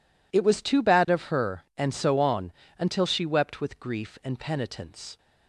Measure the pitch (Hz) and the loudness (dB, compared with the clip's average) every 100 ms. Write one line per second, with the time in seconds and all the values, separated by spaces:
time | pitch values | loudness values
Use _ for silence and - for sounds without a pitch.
0 | _ _ _ 190 196 202 - 277 214 180 | _ _ _ 2 4 2 2 2 6 4
1 | 175 175 - 147 107 92 _ - 139 - | 6 0 0 -2 -2 -6 _ -4 -4 0
2 | 151 139 143 107 90 - - - 175 - | 0 2 2 0 -6 -14 -20 -4 -2 0
3 | 180 - 165 151 143 - 143 - 123 110 | 0 0 0 0 0 -4 -8 -8 -8 -8
4 | 110 - 135 127 - 156 117 - 82 - | -8 -12 -10 -8 -6 -6 -6 -8 -14 -14
5 | - - _ _ | -20 -20 _ _